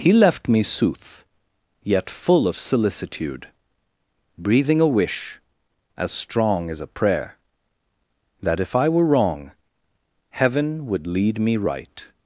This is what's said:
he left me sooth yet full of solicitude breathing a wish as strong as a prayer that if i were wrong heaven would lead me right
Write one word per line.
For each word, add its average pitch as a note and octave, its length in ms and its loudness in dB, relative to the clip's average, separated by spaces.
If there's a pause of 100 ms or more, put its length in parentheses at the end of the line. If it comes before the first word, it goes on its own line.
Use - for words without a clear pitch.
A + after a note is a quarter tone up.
he D#3+ 120 4
left G#3 360 4
me A2 140 4
sooth - 600 -4 (600)
yet F#2+ 260 0
full E3 380 2
of E2+ 100 -2
solicitude F2+ 920 -4 (840)
breathing C3 460 2
a D#3+ 60 4
wish G#2 520 -2 (560)
as F2+ 160 -4
strong F#2+ 600 -2
as D#2 100 -8
a C#2+ 60 -10
prayer F2 500 -2 (1040)
that E2+ 180 0
if F#2 160 -6
i C3+ 140 2
were E3+ 160 2
wrong F2+ 460 0 (800)
heaven D3 560 -2
would F2+ 180 -4
lead G2 320 0
me A2+ 180 0
right D#2 520 -6 (180)